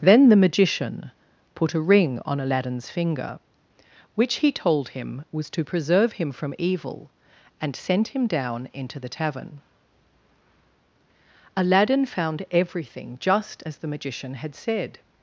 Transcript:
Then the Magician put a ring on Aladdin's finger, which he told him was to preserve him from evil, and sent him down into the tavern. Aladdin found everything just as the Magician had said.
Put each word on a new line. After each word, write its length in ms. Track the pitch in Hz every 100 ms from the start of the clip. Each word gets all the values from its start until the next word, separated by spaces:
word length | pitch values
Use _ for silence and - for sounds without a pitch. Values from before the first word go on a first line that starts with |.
Then 280 | 147 226 269
the 60 |
Magician 760 | 208 185 - 185 - 120 113 131 _ _ _ _
put 220 | - 160
a 40 | 165
ring 400 | 160 202 160 123
on 140 | - 143
Aladdin's 500 | 135 131 127 123 -
finger, 500 | - 170 147 127 120 _ _ _ _ _ _ _
which 200 | - 247
he 160 | - 294
told 380 | - 180 151 127
him 340 | 131 120 120 -
was 180 | 156 156
to 120 | -
preserve 500 | 151 175 143 175 226
him 180 | - 151
from 240 | 135 147 -
evil, 540 | 175 185 - - - _ _ _ _ _
and 140 | 147
sent 340 | - - 185 220
him 160 | 269
down 420 | 240 151 127 120 131
into 260 | - 127 139
the 100 | 123
tavern. 520 | - 156 139 - 147 _ _ _ _ _ _ _ _ _ _ _ _ _ _ _ _ _ _ _
Aladdin 520 | - 180 190 214 269 262
found 380 | - 160 156 190
everything 680 | 175 180 175 131 127 123 123
just 440 | 185 208 208 -
as 140 | 156 151
the 100 | 151
Magician 460 | 147 139 - 131
had 200 | 131 151
said. 440 | 143 - 220 131 - _ _